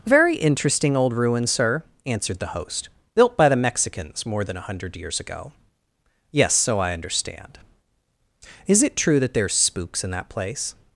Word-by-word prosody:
"Very 320 +7 +6
interesting 145 - +1
old 130 -2 +2
ruin, 120 0 0
sir," 120 +5 +1 0.2
answered 105 -7 -4
the - - -7
host. - - -7 0.2
"Built 240 +2 +4
by 150 - +7
the 135 - +3
Mexicans 120 -5 -2
more 105 -3 -4
than 95 -2 -8
a 90 - -13
hundred 95 -2 -10
years 90 -1 -5
ago." - - -13 0.8
"Yes, - - +4
so - - +3
I 90 -2 -1
understand." 90 +2 -5 1.1
"Is 195 +2 +6
it 295 - +1
true 155 -5 +3
that 130 -3 -3
there's - - 0
spooks 85 -2 +1
in 100 - -6
that 90 +1 -8
place?" - - -6
120 Hz, 170 wpm, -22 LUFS, 95-150 Hz, 1.1 s, by